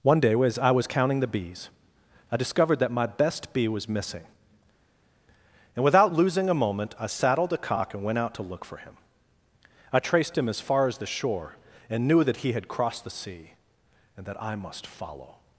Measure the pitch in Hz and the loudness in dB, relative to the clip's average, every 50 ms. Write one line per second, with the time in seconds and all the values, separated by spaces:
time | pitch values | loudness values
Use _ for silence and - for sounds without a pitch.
0 | - 131 151 160 135 113 110 117 131 123 113 120 131 127 131 127 117 - - 139 | 6 6 6 6 6 4 4 4 2 2 0 2 2 4 4 4 0 0 0 0
1 | 127 135 139 135 131 117 110 104 90 85 90 - - - _ _ _ _ _ _ | 2 2 2 0 -2 -2 -2 -4 -4 -6 -12 -16 -18 -20 _ _ _ _ _ _
2 | _ _ _ - _ _ - 117 127 - - - 165 160 156 123 127 117 120 120 | _ _ _ -20 _ _ -4 -4 -4 -2 2 2 4 4 4 2 2 0 0 -2
3 | 120 110 - - 147 160 - - - - - 135 117 110 110 104 - 110 107 104 | -2 -2 0 0 0 0 0 -6 -14 -4 -2 0 0 0 -2 -4 -4 -4 -4 -4
4 | 95 - - 85 82 - _ _ _ _ _ _ _ _ _ _ _ _ _ _ | -4 -6 -12 -14 -14 -18 _ _ _ _ _ _ _ _ _ _ _ _ _ _
5 | _ _ _ _ _ _ _ _ _ _ _ _ _ _ _ 123 131 143 147 190 | _ _ _ _ _ _ _ _ _ _ _ _ _ _ _ 2 4 6 8 8
6 | 208 190 170 156 175 190 160 190 190 190 170 147 120 104 98 101 104 - - - | 6 6 4 4 2 4 2 0 0 2 2 2 2 0 0 -2 -4 -6 -6 -8
7 | 110 104 - - - 127 131 151 175 170 170 - - - 107 98 95 - - 101 | -8 -8 -2 0 2 2 2 2 0 -2 -2 -6 -2 -2 -2 -2 -2 -4 -6 -6
8 | 98 107 113 120 117 113 - - 101 90 92 87 - - - - - - - _ | -4 -2 -2 -2 -2 -4 -6 -10 -10 -10 -10 -12 -12 -16 -16 -16 -16 -20 -20 _
9 | _ _ _ _ _ _ _ _ _ _ _ _ _ - _ _ _ - - 131 | _ _ _ _ _ _ _ _ _ _ _ _ _ -20 _ _ _ 0 0 0
10 | - - - 170 151 - - 160 131 113 104 - - - 139 135 135 127 113 - | 2 4 2 2 2 2 -2 -2 -2 -2 -4 -6 -2 0 2 2 2 0 0 -6
11 | 107 - - - - 127 104 90 78 73 - - _ - - - - - 113 117 | -10 -8 -6 -4 -4 -2 -4 -4 -6 -10 -16 -20 _ -20 -20 -20 -10 -6 -2 -2
12 | 120 135 160 165 151 131 113 - - 131 113 117 92 - - - 120 117 - - | 2 4 4 4 4 2 0 0 -2 -2 -2 -4 -6 -6 -4 -2 -2 -2 -4 -8
13 | - 113 - - - 104 92 85 80 80 - _ _ _ _ _ _ _ _ _ | -14 -14 -14 -12 -14 -14 -14 -16 -18 -20 -20 _ _ _ _ _ _ _ _ _
14 | _ _ _ - 92 101 98 - 107 110 107 104 95 82 - - - - - - | _ _ _ -14 -12 -12 -10 -8 -6 -6 -6 -6 -8 -12 -14 -16 -18 -18 -14 -14
15 | 92 78 76 67 64 65 - _ _ _ _ | -12 -12 -12 -16 -18 -20 -20 _ _ _ _